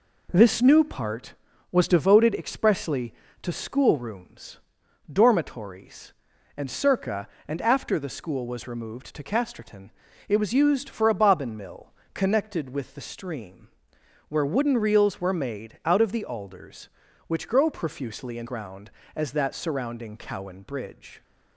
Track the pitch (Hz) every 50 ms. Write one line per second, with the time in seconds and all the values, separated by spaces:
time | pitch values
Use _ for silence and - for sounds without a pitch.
0 | _ _ _ _ _ - - 170 233 233 - - 247 254 294 311 311 311 - -
1 | 120 107 110 123 - - - _ _ _ _ _ _ _ - 180 170 - 180 160
2 | 131 190 202 220 226 233 185 - 151 - - - - 214 196 - - - 147 131
3 | 123 117 - _ _ _ _ _ - 180 151 - - - - 277 277 240 175 127
4 | 120 117 104 92 90 _ - - - - - - _ _ _ _ _ _ _ _
5 | _ - 139 185 220 247 226 180 - - - 123 107 101 92 95 - - - -
6 | - - _ _ _ _ _ _ _ _ _ - 143 131 - - - 285 269 -
7 | - 127 104 98 101 - _ _ _ - 156 165 - 226 262 269 - - 202 160
8 | 131 135 - - - 165 143 131 123 120 123 120 - 127 120 117 117 110 110 127
9 | - - - - - - 202 226 240 - - - - - - 98 95 101 _ _
10 | _ _ _ - - - 196 214 208 170 214 269 294 294 294 254 - - - -
11 | 220 226 214 175 214 202 190 143 139 117 110 107 101 90 87 - - _ _ _
12 | _ _ _ - 196 190 208 214 - - - 170 139 131 127 139 127 - _ -
13 | - - - - - 185 165 131 107 87 - - 110 _ _ _ _ _ _ _
14 | _ _ _ _ _ _ 147 151 143 139 165 226 294 285 269 240 208 214 208 208
15 | 208 208 196 - 175 180 190 170 139 123 110 101 113 113 - _ _ 165 175 202
16 | 226 196 196 226 202 - 123 107 101 95 95 90 90 90 - - - _ _ _
17 | _ _ _ _ _ _ 165 160 - - - 262 311 320 - - - 147 - -
18 | 131 113 110 - - 123 120 117 117 117 127 113 104 95 95 98 104 - _ -
19 | - - _ - 156 127 131 151 139 131 - - - 170 143 135 123 120 120 113
20 | 117 107 107 - - - 120 98 98 98 90 95 98 - 135 135 107 98 98 _
21 | - - - - _ _ _ _ _ _ _